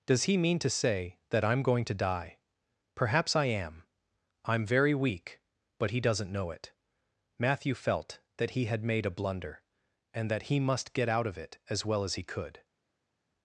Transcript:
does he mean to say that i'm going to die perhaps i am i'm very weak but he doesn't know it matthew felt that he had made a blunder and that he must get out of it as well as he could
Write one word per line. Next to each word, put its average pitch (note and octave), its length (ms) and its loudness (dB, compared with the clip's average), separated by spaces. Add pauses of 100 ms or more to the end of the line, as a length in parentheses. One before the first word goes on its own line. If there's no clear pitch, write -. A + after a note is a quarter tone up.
does B2+ 180 4
he G3 140 2
mean E3+ 220 4
to C3 100 0
say F#2+ 500 -2 (100)
that G#2+ 160 4
i'm B2 180 4
going B2 220 2
to - 80 -4
die F#2 440 -2 (580)
perhaps C3+ 400 2
i D3+ 100 4
am F2 380 -2 (640)
i'm A2+ 200 0
very C3+ 280 4
weak C3 460 -2 (380)
but G#2+ 140 0
he B2 80 -2
doesn't G#2+ 320 0
know F#2+ 200 -4
it - 200 -14 (680)
matthew C3 360 0
felt - 460 -2 (180)
that A#2 140 0
he B2+ 140 0
had A2 180 -2
made A2+ 220 0
a G2+ 60 0
blunder F#2+ 500 -6 (520)
and A2+ 160 -4
that G#2+ 140 -2
he C#3+ 160 0
must C3 340 -2
get A#2+ 140 0
out A2+ 200 0
of F2+ 100 -6
it D#2+ 200 -14 (120)
as G#2+ 160 -4
well G#2+ 180 0
as F#2+ 120 -4
he F#2+ 100 -6
could D2+ 360 -8 (840)